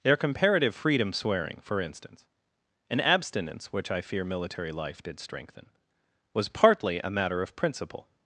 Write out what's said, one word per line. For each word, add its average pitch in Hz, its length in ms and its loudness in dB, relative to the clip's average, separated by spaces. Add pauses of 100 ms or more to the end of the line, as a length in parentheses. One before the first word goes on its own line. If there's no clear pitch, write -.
Their 139 140 4
comparative 151 560 2
freedom 120 400 0
swearing, 92 480 -2
for 101 180 -4
instance, - 460 -10 (640)
an 123 100 0
abstinence 131 680 0
which - 240 -6
I 90 100 0
fear 95 220 -4
military 90 480 -4
life 78 320 -8
did 80 160 -10
strengthen, - 480 -14 (680)
was 104 160 0
partly 98 500 6
a 92 100 -2
matter 92 320 0
of - 140 -4
principle. - 520 -4 (180)